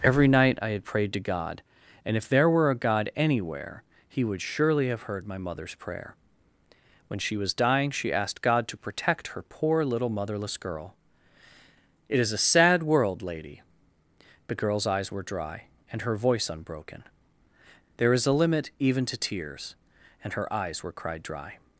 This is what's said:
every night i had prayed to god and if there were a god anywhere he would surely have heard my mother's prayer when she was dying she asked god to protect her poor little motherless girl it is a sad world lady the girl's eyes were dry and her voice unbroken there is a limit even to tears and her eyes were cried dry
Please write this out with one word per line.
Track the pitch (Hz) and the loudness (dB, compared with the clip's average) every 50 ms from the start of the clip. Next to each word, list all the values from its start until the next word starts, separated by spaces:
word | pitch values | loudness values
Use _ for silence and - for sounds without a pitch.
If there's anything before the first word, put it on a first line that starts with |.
| - | 6
every | 131 127 143 143 | 6 6 8 6
night | 135 135 131 131 131 - - 101 | 8 8 8 6 4 2 0 -4
i | 110 | -4
had | 104 101 - | -4 -4 -6
prayed | - - 107 104 101 95 | -2 0 0 0 0 -2
to | 101 | -4
god | 90 - 92 87 82 82 82 - _ _ _ _ _ - - - _ | -4 -2 -4 -2 -4 -6 -8 -12 _ _ _ _ _ -20 -20 -10 _
and | - 107 | -2 -2
if | 110 - | -2 0
there | - 131 135 151 170 | 2 4 4 4 6
were | 165 165 156 143 | 4 4 4 2
a | 131 | 0
god | 120 - 117 110 107 107 - _ - | 0 0 2 2 2 0 -2 _ 0
anywhere | 151 156 143 113 92 82 76 69 71 - - - _ _ _ _ _ _ | 0 2 2 0 0 -4 -6 -8 -8 -10 -12 -16 _ _ _ _ _ _
he | - 135 123 | -2 -2 0
would | 110 98 92 | 0 -2 -4
surely | - - - - 151 156 156 147 135 127 | -6 -8 -2 0 2 2 2 2 0 0
have | 120 107 | -2 -6
heard | - - 104 95 95 98 | -6 -8 -8 -8 -6 -8
my | 95 | -8
mother's | 95 92 87 85 85 87 - - | -6 -6 -6 -8 -8 -10 -12 -14
prayer | _ - 87 87 92 - - - _ _ _ _ _ _ _ _ _ _ _ - _ _ _ _ _ _ _ | _ -10 -10 -8 -8 -10 -14 -18 _ _ _ _ _ _ _ _ _ _ _ -20 _ _ _ _ _ _ _
when | 104 101 | -8 -6
she | - - 107 | -4 -4 -2
was | 104 101 92 - | -2 -2 -2 0
dying | - 120 123 131 139 139 143 | 2 2 4 4 2 2 0
she | 135 - - 113 | -2 -4 -2 0
asked | 71 95 101 - - - | 0 0 -2 -2 -6 -2
god | - 123 117 120 113 - | 2 2 2 2 0 -2
to | - | -12
protect | - - 104 - - - - 165 - - - - | -10 -12 -10 -8 -2 -2 -2 -2 -2 -6 -12 -12
her | - | -12
poor | - _ - - 156 156 160 160 156 | -14 _ -6 -2 0 2 2 2 2
little | 135 120 113 123 120 | 0 0 0 0 0
motherless | 110 104 101 104 107 101 104 101 - | 0 -2 -2 -2 -2 -4 -4 -6 -8
girl | - - 95 82 78 78 101 _ _ _ _ _ _ _ _ _ _ - - - - - _ _ _ _ _ _ _ _ _ | -8 -8 -8 -8 -8 -10 -12 _ _ _ _ _ _ _ _ _ _ -20 -20 -20 -20 -20 _ _ _ _ _ _ _ _ _
it | - 127 | 2 2
is | 120 107 | 2 2
a | 110 101 | 0 -2
sad | - - - 165 165 175 180 170 165 | 0 4 6 6 8 8 6 2 2
world | 151 156 143 117 98 92 78 | 2 4 4 4 2 0 -2
lady | 90 90 85 80 80 76 - - _ _ _ _ _ _ _ _ _ _ _ _ - - - _ _ | -6 -6 -6 -6 -10 -12 -16 -18 _ _ _ _ _ _ _ _ _ _ _ _ -20 -20 -20 _ _
the | - 117 | -8 -4
girl's | - 110 104 104 104 101 | -2 0 0 0 2 2
eyes | 110 95 98 98 - | 0 0 0 -2 -4
were | 104 98 92 | -6 -8 -6
dry | - 101 87 78 76 82 - - _ _ _ _ _ | -6 -6 -4 -4 -6 -8 -12 -16 _ _ _ _ _
and | - 110 | -8 -4
her | 101 117 110 | -2 -2 -2
voice | 101 113 127 123 107 - - | 2 2 2 2 2 0 -4
unbroken | 87 80 78 - 82 76 - - - - - - _ _ _ _ _ _ _ _ _ _ _ - - _ _ _ _ | -6 -10 -10 -12 -12 -12 -12 -14 -18 -18 -20 -20 _ _ _ _ _ _ _ _ _ _ _ -20 -20 _ _ _ _
there | - 120 120 | 2 4 4
is | 123 123 - | 4 4 4
a | 139 139 | 2 4
limit | 147 165 165 160 151 127 - _ | 4 4 4 4 0 -2 -6 _
even | _ 135 131 127 131 127 | _ 2 2 2 2 0
to | - - | -2 -4
tears | 113 - - 107 95 78 76 69 - - - - _ _ _ _ _ - - _ _ | -6 -6 -6 -4 -6 -6 -8 -10 -12 -14 -16 -18 _ _ _ _ _ -20 -20 _ _
and | - 107 - | -10 -6 -4
her | 107 101 - | -4 -4 -2
eyes | - 107 95 87 78 - - | -2 -4 -4 -4 -6 -8 -8
were | 87 | -10
cried | - - - 82 82 80 | -10 -6 -6 -6 -6 -6
dry | - - 78 71 73 - - - _ _ _ | -8 -8 -8 -8 -10 -12 -16 -18 _ _ _